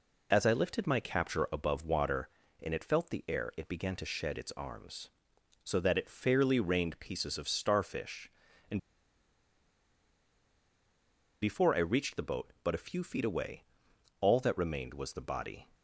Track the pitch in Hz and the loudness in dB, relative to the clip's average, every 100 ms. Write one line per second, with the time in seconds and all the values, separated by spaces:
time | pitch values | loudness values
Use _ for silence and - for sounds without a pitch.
0 | _ _ _ 104 110 117 175 - 185 127 | _ _ _ 4 4 2 0 -2 0 0
1 | - 90 82 82 - 82 76 71 80 78 | 0 -2 0 0 -2 0 0 -2 0 0
2 | 71 67 65 _ _ _ - 80 - 151 | 2 0 -4 _ _ _ -4 -4 0 -2
3 | - 101 - 73 57 - 80 87 92 92 | 0 -8 -4 -4 -4 -8 -8 -4 -4 -4
4 | - - 80 69 - - 67 - 95 - | -6 -4 -4 -4 -8 -10 -10 -10 -14 -14
5 | - _ _ _ _ _ - 95 90 90 | -14 _ _ _ _ _ -2 2 4 2
6 | - - 131 131 135 131 87 90 85 - | 0 -4 2 4 4 4 4 2 2 -4
7 | - 90 78 76 71 - - 104 98 - | -10 -6 -4 -6 -4 -2 2 2 2 -6
8 | - - - _ _ - _ 104 _ _ | -8 -12 -16 _ _ -20 _ -6 _ _
9 | _ _ _ _ _ _ _ _ _ _ | _ _ _ _ _ _ _ _ _ _
10 | _ _ _ _ _ _ _ _ _ _ | _ _ _ _ _ _ _ _ _ _
11 | _ _ _ _ 104 - 180 85 85 110 | _ _ _ _ -2 4 4 6 4 2
12 | - - - 65 - _ - - - 175 | 0 -6 -2 -4 -4 _ -2 -2 -4 -6
13 | 180 - 113 78 - - _ _ _ _ | -4 -2 0 -2 -4 -8 _ _ _ _
14 | _ _ 98 123 127 95 85 71 64 73 | _ _ 4 6 4 0 0 -2 -6 -8
15 | 69 - 65 65 - 52 - _ | -8 -8 -6 -6 -6 -10 -18 _